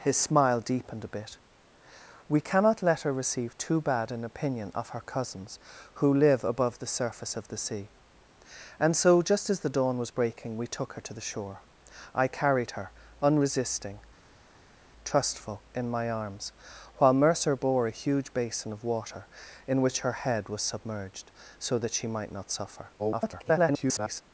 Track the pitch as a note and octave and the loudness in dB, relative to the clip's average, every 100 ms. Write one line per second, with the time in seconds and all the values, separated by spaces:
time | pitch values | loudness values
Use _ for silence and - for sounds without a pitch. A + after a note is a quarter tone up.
0 | C#3+ C3 - D3+ C3+ A#2+ G#2+ B2 - A2+ | 2 0 4 4 6 2 0 -4 -4 -12
1 | G#2+ G#2 G#2+ - _ _ _ _ - - | -8 -10 -12 -18 _ _ _ _ -20 -20
2 | - - - D3+ - F#3+ G#3+ A3+ F3+ D#3+ | -20 -20 0 0 4 4 4 4 2 2
3 | D3+ C3 B2+ - A#2 - - D#3+ D3+ B2 | 0 -2 -2 -2 -4 -8 0 0 2 0
4 | A2+ A#2 A#2 - C#3+ B2 G2+ - A#2 A#2 | -2 -6 -8 -4 -4 -2 -4 -6 -6 -10
5 | - C3+ B2 F#2+ F#2+ - - - - - | -6 -6 -6 -8 -14 -16 -18 -20 -20 0
6 | C#3+ C#3 D3 B2+ F#2+ A#2+ B2 - B2 - | 4 6 6 6 2 0 0 -2 -8 -4
7 | A#2+ - A2+ A2+ - G#2+ - G#2+ G2+ - | -4 -4 -8 -8 -8 -8 -6 -8 -10 -20
8 | _ _ _ _ - - - - D#3 E3 | _ _ _ _ -20 -20 -20 0 2 4
9 | F3+ F3 E3+ G3+ - F#3+ C#3+ C3+ C3 B2+ | 6 6 6 0 2 -2 0 0 0 0
10 | A#2+ - A#2+ - A#2 A2 A#2+ - C3+ - | -4 0 -2 -2 -10 -6 -6 -6 -8 -8
11 | - A2 - A2+ G2+ G2 - _ - - | -12 -10 -8 -8 -8 -12 -20 _ -20 -20
12 | - - C3 - C#3+ C3 A#2 - F#2+ - | -6 0 0 2 2 2 0 -6 -12 -14
13 | - - C#3+ D3+ C#3 C3 A#2+ - G2+ G#2 | -20 0 4 4 4 0 -2 -4 -8 -14
14 | - - - - - - - - - - | -20 -20 -20 -20 -20 -20 -20 -20 -20 -18
15 | - D3 - - - G2+ - B2+ A#2+ A#2 | 0 2 2 -6 -10 -12 -8 -6 -4 -2
16 | A#2 A2+ G#2+ G2+ - - - - - - | -2 -4 -6 -8 -14 -16 -20 -20 -20 4
17 | C3+ C3 D3+ E3+ D#3+ C3+ C3 C3 A#2 - | 6 8 6 4 0 0 2 2 0 -2
18 | C#3+ C#3 C3+ B2+ A#2 - A2 G#2+ A#2 A2+ | -2 -2 -2 -4 -4 -6 -8 -6 -2 -4
19 | G#2+ F#2 - - - - - C3+ C3 - | -4 -14 -16 -20 -20 -16 -2 2 2 2
20 | B2+ A#2 C3 A2+ G2+ G#2 - A2+ A2+ G#2+ | -4 -2 -2 -2 -2 -6 -4 -6 -8 -8
21 | F#2+ - - - - - - A#2+ A2+ - | -8 -12 -20 -20 -20 -12 -4 -2 -2 -4
22 | A#2 A2 G#2 G2 - - G2+ - - - | -4 -6 -6 -10 -8 -8 -8 -10 -18 -4
23 | G#3 A2 A3+ F2 - E3 E3 C#3+ C3 - | -2 -2 -4 -8 0 2 4 2 0 -2
24 | G#2+ - _ | -6 -8 _